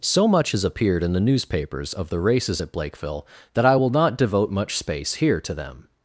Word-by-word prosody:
So 195 +4 +4
much 175 -8 +3
has 105 -3 -1
appeared 95 -2 0
in 85 +1 -1
the 90 - +1
newspapers 100 - -1
of 95 -7 -7
the 85 +1 -4
races 115 -4 +1
at 85 - -7
Blakeville 75 0 -8 0.3
that 115 +2 +2
I 130 +1 +7
will 130 -1 +3
not 150 0 +2
devote 105 -5 +2
much 100 +1 -3
space - - -3
here - - +1
to - - -7
them. - - -13
105 Hz, 220 wpm, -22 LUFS, 90-130 Hz, 0.3 s, I